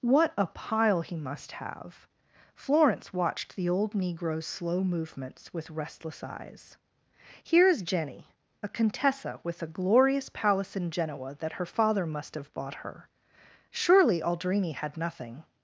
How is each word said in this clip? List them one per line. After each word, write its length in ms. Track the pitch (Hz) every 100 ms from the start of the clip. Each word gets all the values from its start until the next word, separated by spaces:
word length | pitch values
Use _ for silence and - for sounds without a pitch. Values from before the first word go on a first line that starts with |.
"What 320 | 240 277 330
a 120 | - 190
pile 540 | - - 220 220 180
he 140 | 165
must 380 | 165 139 143 -
have!" 540 | - 117 - 175 - _ _ _ _ _
Florence 580 | _ - 302 285 160 -
watched 440 | 185 170 - - -
the 120 | 175
old 240 | 180 208
negro's 560 | 202 180 165 170 156 -
slow 340 | - 170 180
movements 720 | 190 170 160 - 131 - -
with 180 | 170 156
restless 540 | 156 143 - 160 -
eyes. 540 | - - - - - - _ _ _ _ - -
"Here 240 | - 330 370
is 140 | 285
Jenny, 480 | 175 180 147 101 - _ _ _
a 60 | 202
Contessa, 720 | - 220 - 277 247 147 127
with 180 | 170 -
a 60 | 160
glorious 600 | 160 185 233 262 277 -
palace 440 | - 208 196 196
in 160 | 196 175
Genoa 460 | 175 156 147 131 147
that 200 | 160 -
her 60 | 175
father 400 | - 220 208 165
must 300 | 151 - 151
have 180 | 139
bought 220 | - 139 -
her. 340 | - - - _ _ _ - - _
Surely 500 | - - 381 294 170
Aldrini 520 | 143 170 180 202 180
had 220 | 143 151 160
nothing. 480 | 165 - 117 131 - _